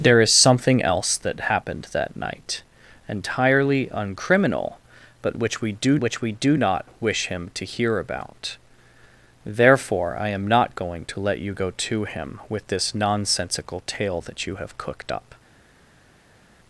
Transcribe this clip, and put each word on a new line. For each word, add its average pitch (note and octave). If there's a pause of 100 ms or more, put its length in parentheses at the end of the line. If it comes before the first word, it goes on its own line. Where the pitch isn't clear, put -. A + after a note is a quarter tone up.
There A#2+
is G#2+
something B2+
else -
that -
happened -
that -
night - (460)
entirely C3
uncriminal G2+ (420)
but -
which A2+
we A2
do C3+
which A#2+
we A2+
do C#3
not F#2+ (160)
wish G#2+
him F2
to -
hear A2+
about. - (880)
Therefore A2
I G#2
am G2
not A2+
going F2
to -
let G2
you G2
go F#2
to A2
him D#2 (100)
with G#2+
this -
nonsensical G2+
tale F#2
that -
you F#2+
have -
cooked -
up." - (1300)